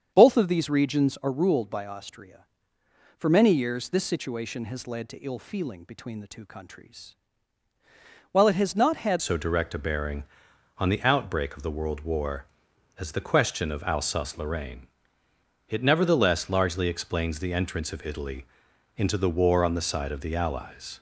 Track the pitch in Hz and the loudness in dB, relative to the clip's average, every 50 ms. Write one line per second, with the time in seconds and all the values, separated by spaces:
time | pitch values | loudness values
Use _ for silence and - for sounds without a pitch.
0 | _ _ _ 185 226 269 - 254 202 170 180 165 147 147 147 143 143 135 139 147 | _ _ _ 10 10 10 10 4 2 2 0 -2 0 0 2 0 2 2 2 2
1 | 143 135 - - - 139 127 139 175 190 160 127 107 98 113 104 101 101 101 101 | 2 2 2 -2 -6 -4 -2 0 2 2 2 0 -2 -4 -8 -8 -8 -8 -10 -12
2 | - - - - 101 95 - - _ _ _ _ _ _ _ _ _ _ _ _ | -14 -16 -20 -20 -20 -20 -20 -20 _ _ _ _ _ _ _ _ _ _ _ _
3 | _ _ _ _ - 156 160 196 233 226 175 139 120 120 120 123 - - - 190 | _ _ _ _ 2 4 6 8 8 8 6 4 2 -2 -4 -6 -6 -2 -2 -2
4 | - - 190 - - 139 120 117 117 110 - 123 117 98 127 123 - 127 120 117 | -2 -2 -6 -4 -4 -6 -6 -6 -6 -6 -8 -8 -8 -8 -8 -10 -8 -8 -8 -8
5 | 117 - - - - 135 127 113 - - - 202 175 131 98 85 85 - 113 - | -8 -10 -14 -12 -8 -8 -8 -8 -8 -8 -6 -4 -4 -6 -8 -10 -14 -16 -18 -12
6 | - 123 113 107 104 - - 113 107 _ - 104 92 90 - - - - 117 - | -10 -10 -10 -10 -10 -12 -16 -18 -18 _ -16 -18 -18 -18 -20 -20 -20 -20 -20 -20
7 | - - _ _ _ _ _ _ _ _ _ _ _ _ _ _ _ _ _ - | -20 -20 _ _ _ _ _ _ _ _ _ _ _ _ _ _ _ _ _ -20
8 | - - - - _ _ - 190 208 214 180 185 208 185 - 202 240 302 320 - | -20 -20 -20 -20 _ _ 4 4 6 6 4 2 0 0 2 2 2 2 2 -2
9 | - 214 185 165 - - 90 78 76 82 85 85 82 - - 80 73 80 76 76 | -2 -2 0 0 0 -2 -2 -2 0 0 0 0 0 -2 -6 -6 -4 -4 -2 -2
10 | 73 76 73 73 71 _ _ _ _ _ _ _ _ _ _ - 98 92 101 104 | -4 -4 -6 -8 -10 _ _ _ _ _ _ _ _ _ _ -2 0 0 0 2
11 | - 127 143 139 - 95 85 78 71 71 - 73 73 82 76 78 78 78 76 73 | 2 0 0 0 -2 -4 -4 -4 -4 -4 -8 -8 -8 -6 -6 -4 -4 -4 -6 -6
12 | 76 82 80 76 73 71 69 67 - _ _ _ _ _ _ _ _ _ _ - | -4 -4 -4 -2 -2 -4 -6 -8 -12 _ _ _ _ _ _ _ _ _ _ -10
13 | 95 85 - - - - - 151 117 - - - 87 76 76 73 90 95 82 73 | -10 -6 -6 -8 -4 2 2 4 2 2 -2 -4 -4 -4 -4 -4 -2 -2 -2 -2
14 | - - - 82 73 73 - - 78 76 82 80 71 65 65 67 - _ _ _ | -2 -2 -4 -4 -6 -6 -8 -8 -6 -6 -6 -6 -6 -10 -14 -16 -20 _ _ _
15 | _ _ _ _ _ _ _ _ _ _ _ _ _ _ 110 110 127 135 151 165 | _ _ _ _ _ _ _ _ _ _ _ _ _ _ -6 0 2 2 4 4
16 | 180 170 170 135 107 90 87 - - - 95 95 95 92 82 92 90 87 85 - | 4 2 4 4 4 4 4 2 -2 0 2 2 2 2 0 -2 -2 -2 -2 -4
17 | - _ - 85 85 82 80 76 92 90 87 87 90 80 - 82 76 - - 73 | -8 _ -4 -2 -2 -2 -4 -4 -4 -2 -2 -2 -2 -2 -4 -8 -6 -6 -10 -8
18 | - 78 73 73 71 69 67 65 - _ _ _ _ _ _ _ _ _ _ - | -8 -8 -8 -6 -8 -8 -8 -10 -14 _ _ _ _ _ _ _ _ _ _ -2
19 | 104 98 104 95 95 92 80 87 90 87 90 90 87 85 85 85 80 - - 78 | -2 -2 0 0 0 0 2 4 4 4 4 4 2 2 0 -2 -4 -4 -4 -4
20 | 73 71 73 69 78 80 80 85 85 80 69 64 - - - - - - - - | -4 -4 -6 -6 -6 -6 -4 -2 -2 -2 -4 -6 -10 -14 -18 -18 -18 -18 -16 -16